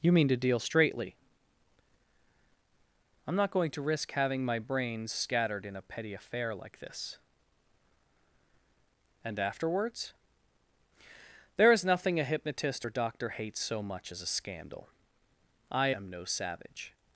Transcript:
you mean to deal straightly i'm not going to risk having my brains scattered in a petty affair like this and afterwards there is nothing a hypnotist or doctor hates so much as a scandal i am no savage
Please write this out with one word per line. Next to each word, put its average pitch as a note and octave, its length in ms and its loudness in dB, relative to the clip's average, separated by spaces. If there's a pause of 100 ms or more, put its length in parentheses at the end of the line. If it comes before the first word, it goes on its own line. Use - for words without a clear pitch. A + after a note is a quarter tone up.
you E3+ 100 6
mean E3 180 8
to C3 60 6
deal B2 240 2
straightly A#2+ 560 2 (2000)
i'm D#3+ 80 0
not G3 160 2
going E3+ 200 2
to D3+ 100 -8
risk D3+ 300 -2
having C3+ 320 0
my A#2+ 160 0
brains A#2 540 -4
scattered G#2+ 520 -2
in G2+ 100 -8
a F#2+ 60 -8
petty A2 320 -10
affair A#2 420 -6
like G2+ 240 -14
this - 380 -12 (2000)
and G#2+ 160 -6
afterwards E3+ 760 -2 (1400)
there A3+ 140 8
is F#3 140 4
nothing F3+ 340 2
a D3+ 40 2
hypnotist C#3+ 600 -2
or A#2 60 -4
doctor A#2 420 -4
hates A2 300 -8
so A2 220 -4
much F#2+ 280 -8
as F2+ 100 -10
a F2+ 60 -8
scandal - 600 -8 (840)
i C3+ 200 2
am G2+ 180 -4
no F2+ 140 -10
savage - 680 -8 (220)